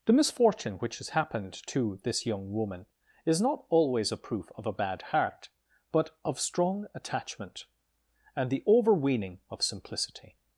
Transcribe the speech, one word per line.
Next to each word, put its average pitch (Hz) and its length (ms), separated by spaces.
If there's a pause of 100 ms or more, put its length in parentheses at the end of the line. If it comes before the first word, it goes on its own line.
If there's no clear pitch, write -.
The 226 80
misfortune 226 640
which 117 180
has - 120
happened 110 580
to 110 360
this - 220
young 98 260
woman 101 360 (360)
is 160 160
not 240 300
always 131 420
a 104 60
proof - 380
of 113 100
a 107 80
bad 95 300
heart, - 460 (420)
but 156 320
of 139 160
strong 190 560
attachment, - 720 (720)
and 127 140
the 135 160
overweening 139 840
of - 120
simplicity." - 760 (220)